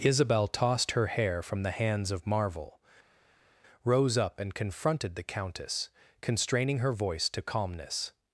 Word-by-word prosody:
Isabel 130 Hz, -6 st, +5 dB
tossed 125 Hz, +3 st, +2 dB
her 115 Hz, -3 st, +2 dB
hair 90 Hz, -7 st, 0 dB
from 105 Hz, -2 st, -4 dB
the 95 Hz, -, -1 dB
hands 105 Hz, -1 st, 0 dB
of 95 Hz, -3 st, -4 dB
Marvel, 105 Hz, -4 st, -2 dB, 1.0 s
rose 125 Hz, 0 st, +5 dB
up 100 Hz, -6 st, 0 dB
and 100 Hz, -1 st, -5 dB
confronted 110 Hz, -, -1 dB
the 90 Hz, -, -7 dB
countess, 95 Hz, 0 st, -4 dB, 0.3 s
constraining 125 Hz, +4 st, +2 dB
her 135 Hz, +2 st, +2 dB
voice 100 Hz, -8 st, 0 dB
to -, -, -5 dB
calmness. 95 Hz, -6 st, -3 dB
105 Hz, 145 wpm, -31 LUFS, 95-125 Hz, 1.0 s, Isabel